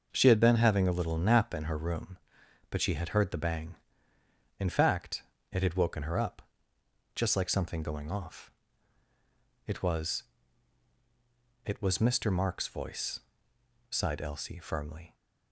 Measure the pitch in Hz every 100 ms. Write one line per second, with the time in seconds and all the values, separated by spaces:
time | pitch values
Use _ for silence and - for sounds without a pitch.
0 | _ - 131 110 117 117 113 101 92 87
1 | 82 80 92 117 - 78 78 76 82 85
2 | - 92 _ _ - _ _ 95 - 73
3 | 85 107 98 80 82 80 82 87 _ _
4 | _ _ _ _ _ _ 92 - 151 92
5 | - - - _ _ 92 90 87 85 80
6 | 73 90 113 - _ _ _ _ _ _
7 | _ - 113 - 90 98 90 82 78 76
8 | 76 98 82 - - _ _ _ _ _
9 | _ _ _ _ _ _ - 98 90 82
10 | 80 - - _ _ _ _ _ _ _
11 | _ _ _ _ _ _ - 104 98 -
12 | 113 123 107 92 95 - - - 67 -
13 | - - _ _ _ _ _ _ _ -
14 | 85 76 73 73 - 82 - 78 73 76
15 | 85 _ _ _ _